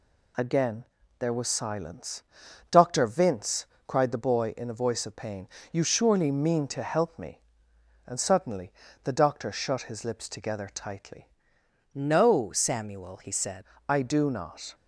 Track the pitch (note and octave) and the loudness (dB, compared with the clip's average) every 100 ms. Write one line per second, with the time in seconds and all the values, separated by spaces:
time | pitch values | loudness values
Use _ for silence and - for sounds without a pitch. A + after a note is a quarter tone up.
0 | _ _ _ - B2 C#3 B2+ A2 - _ | _ _ _ -6 0 2 2 -4 -14 _
1 | _ _ A#2+ A#2+ A#2+ - A2+ G#2 D#2+ F2+ | _ _ -2 -2 -2 -4 -4 -6 -8 -12
2 | - - _ - - - _ E3+ E3+ - | -12 -14 _ -20 -20 -20 _ 8 8 4
3 | A#2 A2+ F3+ A#2 - - - _ - C#3 | 0 4 2 2 -4 -6 -8 _ -4 0
4 | C3 A#2+ C3+ A#2+ A2+ - A#2+ A2 B2 A#2 | 0 0 0 0 0 -6 -10 -2 -2 -2
5 | A2 - A2 G2 F#2 - - D#3+ D#3+ - | -8 -10 -10 -10 -12 -20 -4 -2 0 2
6 | A3+ G3 D3+ C#3 D#3 E3 C#3 - A2+ D#3+ | 4 4 2 2 2 2 0 -6 -2 0
7 | E3 - E2 - _ _ _ _ _ _ | -2 -4 -14 -14 _ _ _ _ _ _
8 | - B2 - F#3 - G2 F2+ _ - - | -12 -6 2 2 2 -10 -10 _ -20 -8
9 | - C3 D3 - A2 - - B2+ - A2 | -6 2 2 2 -8 -6 -4 -4 -4 -8
10 | A#2 G#2+ - - G#2+ G#2+ G2 - G#2+ G2 | -8 -8 -12 -10 -6 -6 -8 -10 -12 -12
11 | - - - _ _ _ _ _ _ C#3 | -14 -20 -20 _ _ _ _ _ _ -6
12 | C#3+ D#3+ A#3 F3 G2+ - - A#2+ G#2+ G2 | 2 6 6 6 2 -2 -2 -2 -4 -10
13 | F2+ F#2 - - G#2 F#2 - _ - C#3+ | -12 -14 -8 -6 -6 -8 -16 _ -2 0
14 | B2 D3+ D3 A2+ E2 - - - | 2 2 2 -2 -8 -12 -18 -18